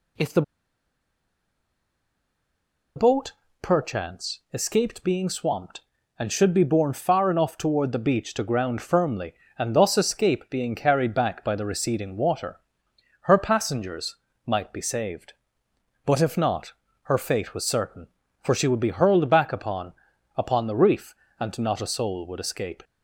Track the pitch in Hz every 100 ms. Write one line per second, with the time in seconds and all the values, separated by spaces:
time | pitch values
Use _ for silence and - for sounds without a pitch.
0 | _ - 151 175 147 _ _ _ _ _
1 | _ _ _ _ _ _ _ _ _ _
2 | _ _ _ _ _ _ _ _ _ -
3 | 233 269 - _ _ _ - 175 - 110
4 | 87 92 - - _ - - 220 233 -
5 | 185 185 185 - 160 98 90 - _ _
6 | _ _ 110 - 196 180 147 160 147 131
7 | - 185 190 165 156 - 156 147 139 120
8 | 117 120 - - 107 117 127 117 - 175
9 | 170 104 85 _ _ - 117 120 196 -
10 | 180 - 208 127 - 131 120 113 147 139
11 | 123 110 117 - - 104 104 95 - 113
12 | 98 95 156 156 - - _ _ _ _
13 | _ _ - 190 196 220 - 127 95 80
14 | - - _ _ - 107 95 104 - 120
15 | 107 82 - _ _ _ _ _ _ _
16 | - 139 160 - 151 85 - _ _ _
17 | - 135 - 123 95 - - 120 95 -
18 | 82 _ _ _ - 131 139 120 113 90
19 | 190 190 139 160 147 - 110 95 90 _
20 | _ _ _ - - 123 113 107 196 131
21 | - _ _ _ 113 107 113 101 104 -
22 | 110 92 85 90 - - 95 - - _